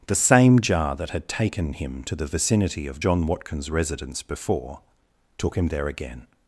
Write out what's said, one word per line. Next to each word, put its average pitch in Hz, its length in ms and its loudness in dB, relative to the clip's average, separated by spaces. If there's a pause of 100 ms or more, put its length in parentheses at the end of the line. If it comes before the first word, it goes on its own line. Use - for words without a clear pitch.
The 101 80 0
same 127 440 8
jar 80 360 0
that 80 160 -8
had 82 160 -6
taken 90 460 -2
him 65 320 -8
to - 100 -6
the 78 100 -4
vicinity 85 640 0
of 69 140 -10
John 87 280 2
Watkins' 76 440 -4
residence 78 520 -4
before, 71 580 -6 (580)
took - 180 -4
him 87 120 0
there 73 200 -4
again. 62 400 -12 (180)